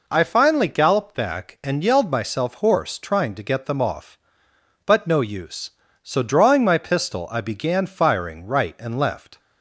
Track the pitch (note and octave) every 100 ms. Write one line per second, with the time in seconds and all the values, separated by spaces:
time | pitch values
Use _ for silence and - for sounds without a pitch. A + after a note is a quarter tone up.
0 | _ D#3 E3 A3+ C#4+ D4+ F3+ - D#3 G#3
1 | G#3 - G2+ F2 - _ C3 C#3 F#3+ C4+
2 | G#3 B2+ G2 - B2 - G#3+ F#3 - -
3 | - G3+ C3+ G2 G2+ C3+ - C#3 A#2 D#2
4 | - _ _ _ _ _ _ _ - G#3+
5 | E3 D#3 A2 G2+ E2 - - _ _ _
6 | - C#3 A#2 D3 A3+ C#4 A3+ E3 - F3+
7 | - F#2 E2+ A#2 G#2 G#2 D#3 F#3 F#3 -
8 | D#3+ G#2 F2 D#2+ F#2 C3+ F#2 - A#2 A#2+
9 | C3+ - _ - _ _